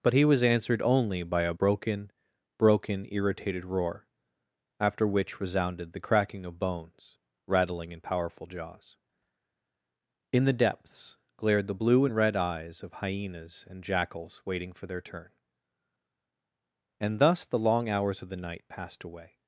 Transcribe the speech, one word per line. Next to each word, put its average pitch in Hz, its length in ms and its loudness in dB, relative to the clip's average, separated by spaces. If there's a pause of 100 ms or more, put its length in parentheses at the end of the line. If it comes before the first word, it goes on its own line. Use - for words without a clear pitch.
But 120 120 4
he 139 120 6
was 143 180 6
answered 117 380 2
only 113 420 2
by 85 200 0
a 85 100 0
broken 101 600 0 (460)
broken, 104 560 4
irritated 98 520 -2
roar, 92 440 -4 (720)
after 104 260 0
which 98 320 -2
resounded 90 540 -4
the 98 80 -10
cracking 101 440 0
of 87 140 -12
bones, 87 580 -6 (300)
rattling 87 460 0
in 82 80 -16
powerful 87 460 -6
jaws. 85 500 -14 (1400)
In 127 100 4
the 135 100 4
depths - 680 -2 (180)
glared 104 320 2
the 98 120 -6
blue 120 280 4
and 123 120 -2
red 107 200 2
eyes 85 480 -4
of 90 100 -14
hyenas 95 760 -8
and 92 160 -16
jackals 87 600 -4
waiting 90 260 -6
for - 140 -14
their 90 160 -8
turn. - 300 -16 (1700)
And 107 180 -2
thus 160 260 4
the - 140 -4
long 113 320 2
hours 101 320 0
of 92 80 -14
the 95 60 -8
night 87 320 -10
passed - 360 -14
away. 82 440 -16